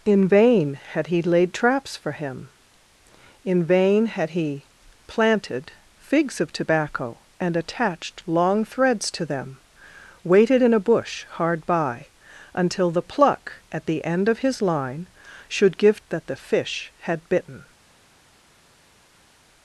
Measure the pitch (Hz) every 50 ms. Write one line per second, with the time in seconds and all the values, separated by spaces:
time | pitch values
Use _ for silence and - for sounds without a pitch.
0 | _ 220 202 196 190 175 196 202 220 247 247 196 151 143 139 - - - - 170
1 | 151 156 180 170 165 180 170 170 180 175 - - - 240 262 277 - - - -
2 | _ 156 139 - 156 135 127 123 127 131 _ _ _ _ _ _ _ _ _ _
3 | _ _ _ _ - - _ _ _ 196 180 180 170 156 180 185 185 190 202 214
4 | 226 214 - 196 160 - 160 180 160 147 139 139 _ _ _ _ _ - _ _
5 | _ - - - 220 220 220 202 - - 123 127 139 - - _ _ _ _ _
6 | - - 269 294 311 240 - - 175 - - - 165 - 160 156 151 151 - -
7 | 139 117 - - _ _ _ _ 185 175 165 170 165 - - - 247 202 165 -
8 | - - _ - - - 165 165 175 185 202 214 220 - - 254 262 262 247 202
9 | - - - - 175 143 151 135 127 131 135 _ _ _ _ _ - - - -
10 | - - - _ _ 170 180 202 226 226 269 247 254 233 226 220 185 233 233 156
11 | 104 - - - - - - - 170 165 170 165 - - 180 165 156 131 120 120
12 | 143 - _ _ _ - - - - - - - 175 175 - - 185 175 160 175
13 | - - - - 285 254 147 - _ - - - _ _ - 160 - - 160 147
14 | - 165 170 180 196 220 226 - - 269 247 - 214 185 165 147 135 127 127 156
15 | 180 - _ _ - - - - - _ - - 208 190 160 - 208 208 208 -
16 | _ _ 185 160 _ - 139 - - - 226 180 127 - - - - - _ _
17 | - - 170 156 _ _ 180 180 - - 131 101 - _ _ _ _ _ _ _
18 | _ _ _ _ _ _ _ _ _ _ _ _ _ _ _ _ _ _ _ _
19 | _ _ _ _ _ _ _ _ _ _ _ _